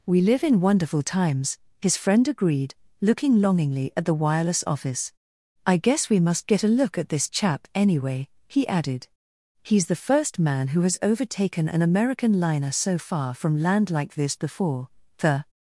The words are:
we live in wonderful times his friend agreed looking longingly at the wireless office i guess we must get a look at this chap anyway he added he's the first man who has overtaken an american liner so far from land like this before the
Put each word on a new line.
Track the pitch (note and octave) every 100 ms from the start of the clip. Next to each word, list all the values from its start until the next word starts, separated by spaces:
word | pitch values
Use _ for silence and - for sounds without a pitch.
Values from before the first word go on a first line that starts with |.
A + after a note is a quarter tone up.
| -
we | F3+
live | F#3 C4
in | E4 A3
wonderful | F#3 G3+ D#3+ D3+
times | C#3 F#3 F3 C3+ C3+ - - _
his | F#3+
friend | - F#3+ G#3+ B3+
agreed | - F#3 C#3 C3+ - - _
looking | G3+ A3+ D4 A3
longingly | G3 F3+ D3 C3+ C3
at | -
the | E3+
wireless | D#3 D3+ D#3+ E3+ E3+
office | - C#3 C3+ B2+ - _ _ _ _ _ -
i | F3+
guess | A#3 D4 -
we | G3+
must | E3+ E3+ -
get | G#3
a | G#3+
look | A#3 C4 -
at | D#3
this | D3+ -
chap | - G3 C#3 -
anyway | F#3+ G3+ D#3 C3 C3 C3+ _ _
he | C#4+ C4
added | F#3 C#3+ B2+ - _ _ _ _ _
he's | - G#3
the | E3+ F3+
first | - C#4+ D4+ -
man | D#3 C3+ C3
who | E3
has | F3+ -
overtaken | G3+ A3 G#3+ - G3 - D#3
an | E3
american | E3+ F#3 A#3+ B3+ A#3 G3
liner | E3+ D3+ C#3
so | - G3+ F3
far | - D#3+ C3
from | B2 E3 D3+
land | E3+ G3+ G3
like | D#3+ C#3+
this | - C#3+
before | - D#3 - F#3 B2+ C3 - _ _
the | D#3+ C#3 - _